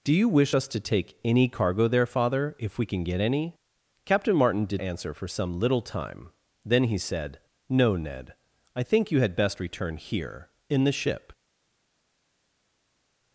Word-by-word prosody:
"Do 145 - +3
you 205 +9 +5
wish 145 - +4
us 135 0 +2
to 115 -5 -4
take 100 -3 -2
any 125 +2 +5
cargo 110 -1 +1
there, 125 +1 +3
father, 130 +4 0
if 110 -3 -7
we 120 - 0
can 95 -2 -4
get 90 +2 -3
any?" 145 +10 0 0.5
Captain 200 0 +3
Martin 115 -7 +3
did 95 -1 -4
answer 90 -3 -6
for - - -9
some 90 -1 -4
little 125 +2 +2
time, - - -9 0.3
then 125 +3 +4
he 110 -4 0
said: 75 -5 -5 0.3
"No, 125 -5 +4
Ned, 70 -7 -8 0.4
I 125 - -1
think 215 - +2
you 140 -4 +4
had 105 -8 +1
best 100 0 0
return 85 -2 -6
here - - -7 0.2
in 140 -3 +3
the 140 - +4
ship. - - -3
120 Hz, 170 wpm, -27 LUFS, 95-135 Hz, 0.5 s, you